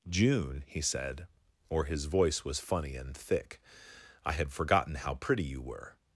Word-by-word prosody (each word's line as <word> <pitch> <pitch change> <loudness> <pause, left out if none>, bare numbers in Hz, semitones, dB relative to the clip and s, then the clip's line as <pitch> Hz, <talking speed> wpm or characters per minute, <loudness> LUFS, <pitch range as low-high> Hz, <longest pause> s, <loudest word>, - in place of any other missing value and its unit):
"June," 95 - +3
he 70 - -6
said, 90 - -1 0.4
or 80 -1 +1
his 75 -2 -3
voice 95 +6 +4
was 70 +1 -2
funny 75 -9 -2
and 65 +1 -10
thick, - - -2 0.6
"I - - +1
had 70 - -1
forgotten 70 - +3
how - - -4
pretty - - +1
you 65 -1 -7
were." 65 - -11
75 Hz, 165 wpm, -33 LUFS, 65-85 Hz, 0.6 s, voice